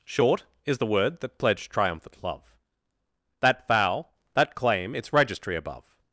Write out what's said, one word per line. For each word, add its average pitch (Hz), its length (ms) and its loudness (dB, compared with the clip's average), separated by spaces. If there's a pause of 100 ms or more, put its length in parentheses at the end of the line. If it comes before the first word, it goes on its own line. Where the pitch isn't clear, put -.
Short 135 400 0 (200)
is 143 120 -2
the 120 80 -2
word 107 360 0
that - 160 -10
pledged 110 340 -2
triumphant 90 520 -4
love; - 340 -8 (840)
That 127 280 0
vow, 110 400 2 (260)
that - 220 0
claim 107 400 0
its - 200 -8
registry 107 420 0
above. 73 440 -10 (140)